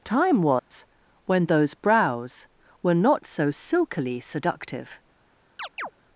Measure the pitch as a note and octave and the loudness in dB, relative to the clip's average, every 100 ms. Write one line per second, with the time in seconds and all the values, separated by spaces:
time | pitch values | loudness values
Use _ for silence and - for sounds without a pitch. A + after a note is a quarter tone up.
0 | - A#3+ F#4 C4 D#3 B2+ _ - - _ | -2 0 2 4 4 2 _ -20 -20 _
1 | _ _ - F#3 E3+ D#3 D3 - G3+ A3+ | _ _ -2 0 4 4 2 0 2 4
2 | E3+ A#2+ B2 - - _ _ _ F3+ E3+ | 2 -2 -8 -14 -20 _ _ _ 0 4
3 | A3 - - - D3 D3 - F4 E4 - | 4 2 -2 -2 -2 -2 -2 -2 0 -4
4 | B2+ B2 - D#3 F3 - - B2+ B2+ - | -6 -6 -8 -4 -4 -4 -10 -10 -12 -20
5 | _ _ _ _ _ - - - - _ | _ _ _ _ _ -14 -14 -12 -14 _
6 | _ | _